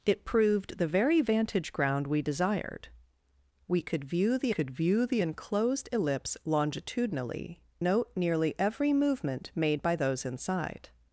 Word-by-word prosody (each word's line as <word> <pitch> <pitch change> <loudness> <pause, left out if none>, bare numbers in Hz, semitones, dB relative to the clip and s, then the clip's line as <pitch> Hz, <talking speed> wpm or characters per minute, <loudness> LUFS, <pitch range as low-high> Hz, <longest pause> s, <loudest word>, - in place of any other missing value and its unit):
It 205 - +1
proved 210 -3 +2
the 175 - +2
very 255 - +4
vantage 220 - 0
ground 140 0 0
we 150 +1 +1
desired. 180 +7 -2 0.8
We 175 -2 +1
could 160 -4 -4
view 190 - +1
the 255 -3 0
could 155 -11 -1
view 185 - +2
the 245 -4 +1
enclosed 210 - -1
ellipse 150 - -1
longitudinally, 155 - -2 0.2
note 195 +7 +2
nearly 165 -4 +1
every 225 +9 +1
movement 270 - 0
made 150 -3 +1
by 170 0 +2
those 135 -3 -1
inside. 155 +8 -5
175 Hz, 140 wpm, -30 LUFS, 150-220 Hz, 0.8 s, very